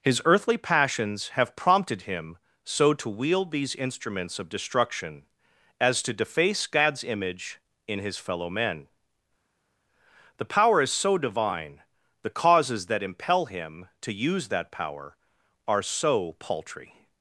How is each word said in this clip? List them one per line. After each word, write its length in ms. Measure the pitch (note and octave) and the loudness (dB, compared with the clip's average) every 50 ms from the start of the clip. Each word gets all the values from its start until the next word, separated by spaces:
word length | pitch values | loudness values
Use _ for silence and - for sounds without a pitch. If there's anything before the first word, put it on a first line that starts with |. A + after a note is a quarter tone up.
His 180 | _ C#3 B2 - - | _ 2 2 4 4
earthly 320 | E3 F3 G3+ - - A#3 | 4 4 6 4 0 -2
passions 720 | A3+ - - E3+ D3+ C#3+ C3 - - A2 G#2 G#2 G2+ - - | -2 0 2 4 4 4 4 2 -2 -2 -2 -2 -6 -8 -4
have 260 | - - B2 - _ | 0 0 0 0 _
prompted 480 | - - F3+ F#3 G3 F#3 - B2+ F#2+ - | 0 4 4 4 4 4 -2 -6 -6 -4
him 360 | - F#2+ E2+ D#2+ D#2+ E2 _ _ _ _ _ _ | -6 -6 -6 -6 -10 -14 _ _ _ _ _ _
so 300 | - - - D3+ D3+ D3+ | -8 2 4 4 4 4
to 140 | D3 - A#2+ | 2 -4 -8
wield 420 | G2+ G#2+ C3 D3+ F3+ F#3+ G3 E3+ | -6 -4 -2 0 0 0 0 -2
these 240 | D3+ D3 C#3 B2+ - | -4 -4 -4 -4 -4
instruments 640 | - C3 C3 B2+ - - A2+ G2+ F#2+ F2 F2 - - | -4 -4 -6 -6 -6 -8 -6 -4 -4 -4 -4 -6 -10
of 100 | F#2+ D#2+ | -8 -8
destruction, 760 | - G2 - - - B2+ A#2+ - - - - D#2+ D2+ C#2+ D2 _ _ _ _ _ _ _ _ _ _ _ | -8 -8 -8 0 2 2 2 2 0 -8 -8 -10 -12 -14 _ _ _ _ _ _ _ _ _ _ _ _
as 220 | A#2+ B2+ B2+ - | 2 4 4 2
to 120 | - - A#2 | -2 -2 -2
deface 520 | G#2 A2+ - - D#3 E3+ F#3+ G#3 - - | -2 -2 0 2 2 2 2 0 -2 -6
God's 360 | - - D3+ D3+ D3+ C#3+ C3 - | -2 2 2 2 2 0 -2 -6
image 560 | - A2+ G#2 F#2+ F#2 F2+ F2+ - - - _ _ _ _ _ _ | -4 -4 -2 -2 -4 -6 -6 -12 -14 -14 _ _ _ _ _ _
in 120 | - G#2 G2 | -6 -6 -4
his 180 | G2 G#2 F#2 | -4 -6 -6
fellow 320 | - - - F2+ F2 F2 F2 | -6 -6 -6 -4 -4 -4 -4
men. 380 | F#2 G#2+ A#2 A2 E2+ D#2 C#2 _ _ _ _ _ _ _ _ _ _ _ _ _ _ _ _ _ _ _ _ _ _ _ _ _ _ - _ _ _ _ | -2 -2 -2 -2 -2 -4 -10 _ _ _ _ _ _ _ _ _ _ _ _ _ _ _ _ _ _ _ _ _ _ _ _ _ _ -20 _ _ _ _
The 80 | A#2 | -10
power 340 | _ - G3+ G#3+ A#3 G#3+ E3 | _ 2 4 6 6 6 6
is 120 | C3+ B2 | 4 2
so 260 | - - - G3 G3 F3+ | 0 0 2 2 2 2
divine 640 | C#3 A#2+ F#2+ A2 A2 G#2 F#2 E2 D#2+ D2 - E2+ _ _ _ _ _ _ _ _ | 0 -2 0 0 0 0 -2 -4 -8 -12 -16 -20 _ _ _ _ _ _ _ _
the 80 | - A2 | -10 -8
causes 560 | _ - - E3+ F3 E3+ D3 B2+ B2 G#2 F2+ | _ 2 6 6 8 6 6 2 -4 -6 -2
that 160 | F2 A2+ G2+ | -2 -2 -2
impel 440 | G2 F#2+ F2+ - - - F3+ F#3 E3 | -2 -6 -8 -8 0 2 2 2 2
him 420 | A2+ F#2+ F2+ E2 D#2 D#2 E2+ F#2 _ _ _ | -2 -6 -8 -8 -10 -12 -16 -18 _ _ _
to 120 | - A#2 | -10 -8
use 360 | G#2+ G2 A#2+ D#3 F#3+ F#3+ C3+ G2+ | -6 -2 -2 -2 -2 -2 -2 -2
that 240 | G#2+ F2 E2+ _ | -4 -4 -4 _
power 460 | - - E2+ D2+ D2 C#2+ C#2+ C#2+ _ _ _ _ _ _ _ _ _ _ _ - | -8 -6 -6 -6 -6 -10 -14 -16 _ _ _ _ _ _ _ _ _ _ _ 0
are 140 | G#2+ G2+ | 0 0
so 540 | F#2+ - - - - D#3 C3+ G#2+ F2+ E2 D#2 _ | 0 -2 -4 0 0 2 2 2 0 -4 -10 _
paltry! 680 | - - F#2+ D#2+ - - - - - - _ _ _ _ _ _ | -8 -6 -6 -6 -6 -12 -16 -16 -18 -20 _ _ _ _ _ _